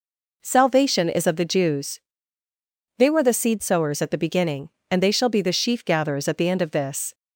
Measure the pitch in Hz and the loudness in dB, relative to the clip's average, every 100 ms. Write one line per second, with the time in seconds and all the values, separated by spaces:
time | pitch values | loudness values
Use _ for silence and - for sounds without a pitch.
0 | _ _ _ _ - 254 262 262 277 - | _ _ _ _ 0 4 6 4 2 0
1 | 170 - 180 165 170 190 175 143 143 - | 0 0 0 -2 0 0 0 -2 -6 -14
2 | _ _ _ _ _ _ _ _ _ - | _ _ _ _ _ _ _ _ _ 2
3 | 269 311 254 226 233 220 - 180 151 147 | 2 4 2 0 -2 -2 0 0 0 -2
4 | - 156 165 180 170 143 151 _ _ 185 | -4 -2 -2 -2 -2 -4 -10 _ _ 0
5 | 190 - 254 214 185 175 - 240 - 160 | 2 2 0 0 -2 -2 -2 -2 -2 -2
6 | 156 143 165 156 170 180 165 156 135 139 | 0 -2 -4 -2 0 0 -2 -4 -4 -8
7 | - _ _ | -10 _ _